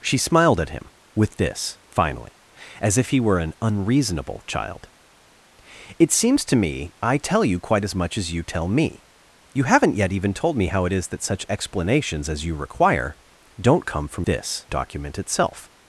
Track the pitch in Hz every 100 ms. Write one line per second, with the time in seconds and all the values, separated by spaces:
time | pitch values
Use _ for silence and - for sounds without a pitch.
0 | - 135 - 165 165 92 78 62 - _
1 | _ 104 107 - 95 - - - _ -
2 | 80 62 55 _ _ - - - 107 98
3 | 123 135 110 92 80 - 110 104 95 135
4 | 117 82 64 50 - - 52 - - _
5 | _ _ - _ _ - - - - -
6 | 156 - 233 285 - 127 87 65 78 _
7 | 113 139 - 208 165 90 - 107 101 92
8 | 85 - 85 85 80 87 85 123 156 -
9 | _ _ _ _ _ 135 135 269 180 101
10 | 95 95 101 98 165 139 90 101 90 95
11 | - 92 - 98 - 104 - 101 87 147
12 | - 76 76 76 82 76 69 - 196 87
13 | 62 - _ _ _ - 110 165 - -
14 | 73 - 90 73 - - - 67 65 76
15 | 71 85 - - 170 - - _